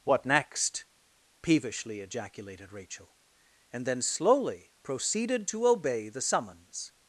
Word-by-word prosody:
"What -, -, +3 dB
next?" 450 Hz, -, +2 dB, 0.6 s
peevishly 120 Hz, -9 st, 0 dB
ejaculated 100 Hz, 0 st, -11 dB
Rachel, 95 Hz, -3 st, -15 dB, 0.6 s
and 120 Hz, +1 st, -8 dB
then 125 Hz, -1 st, -1 dB
slowly 255 Hz, -, +2 dB
proceeded 215 Hz, -, -1 dB
to 225 Hz, +3 st, +2 dB
obey 115 Hz, -, +1 dB
the 130 Hz, +4 st, -10 dB
summons. 90 Hz, -6 st, -2 dB
125 Hz, 110 wpm, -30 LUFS, -, 0.6 s, What